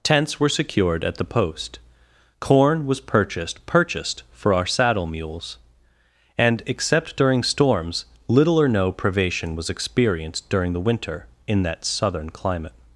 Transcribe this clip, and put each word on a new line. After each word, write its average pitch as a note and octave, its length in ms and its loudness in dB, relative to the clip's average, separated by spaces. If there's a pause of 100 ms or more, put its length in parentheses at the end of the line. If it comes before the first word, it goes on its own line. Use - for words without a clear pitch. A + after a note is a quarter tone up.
Tents D3+ 360 0
were C#3+ 100 2
secured F2 540 0
at F2 120 -4
the F#2 100 -4
post; - 520 -4 (640)
corn C#3 480 4
was C3+ 120 -2
purchased - 680 -2
purchased - 640 -2
for - 200 0
our F2+ 140 2
saddle A2+ 400 0
mules; D#2+ 540 -10 (800)
and A#2 260 2
except - 500 -2
during C3 280 2
storms F#2 640 0 (220)
little D#3 320 6
or D3 80 4
no F#2+ 240 4
privation F#2 680 -2
was E2 120 -6
experienced F2+ 800 -2
during F2+ 240 0
the F2 80 -2
winter G#2+ 480 -4 (200)
in G2+ 160 2
that E2 200 -4
southern E2+ 460 -4
climate. E2+ 440 -6 (220)